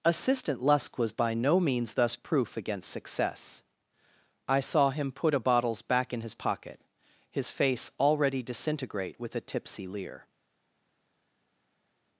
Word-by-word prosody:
Assistant 170 - +1
Lusk 145 -1 +3
was 115 -3 +1
by 115 +1 0
no 140 +10 +4
means 125 - 0
thus 120 -2 +2
proof 125 -1 -1
against 100 -4 -5
success - - -5 0.8
I 135 +1 +4
saw 140 0 +4
him 140 -1 -2
put 155 +3 +1
a 140 - +4
bottles 120 -2 +2
back 125 0 +1
in 115 - -3
his 115 -2 -7
pocket, - - -4 0.5
his - - -3
face 130 -3 0
already 140 -2 +4
disintegrate 125 -5 -4
with - - -7
a - - -1
tipsy 95 - -6
leer. 95 0 -8
125 Hz, 140 wpm, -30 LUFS, 115-145 Hz, 0.8 s, no